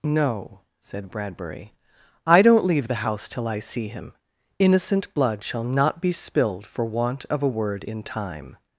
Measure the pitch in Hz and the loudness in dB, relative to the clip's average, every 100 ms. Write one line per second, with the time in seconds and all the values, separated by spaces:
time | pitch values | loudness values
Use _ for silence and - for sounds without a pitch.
0 | 151 156 143 107 - 98 _ _ - 101 | 0 0 0 -2 -8 -18 _ _ -12 -10
1 | 95 110 101 87 85 - 107 _ _ _ | -8 -6 -8 -6 -8 -8 -14 _ _ _
2 | _ _ - 175 220 226 185 156 117 113 | _ _ 6 8 8 6 4 0 0 -2
3 | 113 107 - - 117 107 - 123 107 90 | -2 -4 -6 -6 -4 -4 -6 -6 -6 -8
4 | 78 _ _ _ _ _ 185 185 - 196 | -12 _ _ _ _ _ 4 4 2 -2
5 | - - 127 107 - 120 117 135 143 - | 0 0 0 0 -6 -4 0 2 2 2
6 | 180 175 - 156 113 95 - - 113 113 | -2 -2 -2 0 2 -2 -8 -4 -2 0
7 | 120 131 - 147 139 110 104 101 - 110 | -2 -4 -4 -2 0 0 -2 -4 -6 -8
8 | 104 110 98 78 67 - _ | -8 -6 -6 -8 -12 -18 _